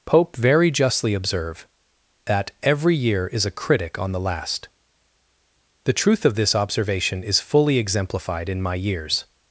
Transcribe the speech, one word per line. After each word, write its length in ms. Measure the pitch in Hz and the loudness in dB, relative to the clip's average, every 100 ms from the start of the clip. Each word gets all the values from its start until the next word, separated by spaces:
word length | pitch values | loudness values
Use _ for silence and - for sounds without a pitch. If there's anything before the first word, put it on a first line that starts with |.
Pope 300 | - 160 175 | 4 4 4
very 360 | - 123 151 170 | 0 4 4 2
justly 420 | 143 131 - 117 | 2 0 0 0
observe, 540 | 101 92 92 82 80 - _ _ _ _ _ | -2 -2 -4 -4 -10 -18 _ _ _ _ _
that 260 | - 101 - _ | -2 -2 -2 _
"every 340 | 139 147 165 | 0 2 2
year 320 | 160 120 98 90 | 2 2 0 -2
is 180 | 113 | -2
a 60 | 98 | -4
critic 460 | - - 131 85 - | -6 0 0 0 -6
on 140 | 95 | -4
the 80 | 92 | -2
last." 480 | 95 85 - - - _ _ _ _ _ _ _ _ _ _ _ | -4 -4 -6 -10 -10 _ _ _ _ _ _ _ _ _ _ _
The 80 | - | -2
truth 320 | - 202 220 | 0 2 4
of 100 | 143 | 2
this 180 | 107 107 | 2 0
observation 720 | 107 101 - 104 95 - 95 | 0 0 -2 -2 -2 -2 -4
is 160 | 90 - | -2 -4
fully 380 | - 147 147 131 | 2 2 4 2
exemplified 720 | 104 101 95 92 - 85 85 | 2 -2 -2 -4 -4 -4 -4
in 120 | 92 | -2
my 140 | 92 | -2
years. 500 | 92 101 90 76 - - _ _ | -2 -2 -4 -4 -6 -6 _ _